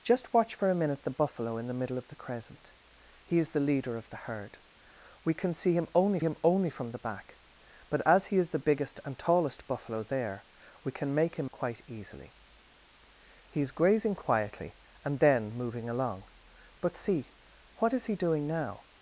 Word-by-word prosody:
Just 240 +1 +3
watch 230 -1 +5
for 195 - +2
a 185 - +3
minute 150 -5 0
the 130 - -4
buffalo 115 -6 -1
in 115 +1 -5
the 125 - -4
middle 125 0 -3
of 125 - -7
the 145 - -16
crescent; 120 -6 -10 0.5
he 170 - +1
is 160 -2 +3
the 155 - 0
leader 140 -4 +1
of 115 0 -9
the - - -11
herd. 110 -3 -9 0.7
We 160 0 +1
can 180 +1 -1
see 175 +2 +4
him 170 -1 +1
only 185 +2 +5
him 160 -2 0
only 175 +1 +4
from 130 -4 -6
the 125 +1 -8
back; 110 -4 -8 0.5
but - - 0
as 190 +1 +7
he 200 - +1
is 180 -3 +4
the 135 - -3
biggest 145 -2 +1
and 140 -3 -8
tallest 170 -6 +2
buffalo 115 -4 -4
there, 110 -4 -4 0.4
we - - -3
can 140 -1 -3
make 160 +3 +2
him 140 -5 -4
quite 120 -3 -5
easily. 100 - -11 1.1
He 150 - -1
is 140 -2 +1
grazing 205 +7 +4
quietly, 105 - -1 0.3
and 140 0 -2
then 125 -7 +5
moving 120 -1 -5
along. 120 -5 -2 0.5
But - - -1
see, - - +1 0.5
what 230 +1 +3
is 255 -3 +2
he 220 -3 -1
doing 165 -5 +1
now? 155 -2 -3
145 Hz, 190 wpm, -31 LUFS, 120-170 Hz, 1.1 s, as